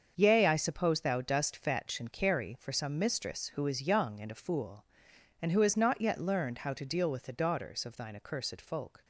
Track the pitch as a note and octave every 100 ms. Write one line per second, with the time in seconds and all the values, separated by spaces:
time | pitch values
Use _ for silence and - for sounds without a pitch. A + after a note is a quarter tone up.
0 | _ - G3+ A3+ F#3 D#3 - - F3 D#3
1 | D3 B2 B2+ C#3 C#3+ - - B2+ - -
2 | A#2 - G3 D#3+ F#2 B2+ - - C#3+ D3
3 | G#3+ - - - - - C#3+ B2+ C3+ G#3+
4 | C#3 G#2 A2 A2+ - E3 G#2 G#2 _ _
5 | - - _ _ E3 F#3+ G#3 G#3+ A3+ -
6 | A3 - F3 G3 C3 A#2+ C#3+ C3+ C3+ E3+
7 | F3 B2+ - B2 E3 E3 - - A#2+ A2+
8 | A2+ G#2 - C#3+ - - - D#3+ G#2+ -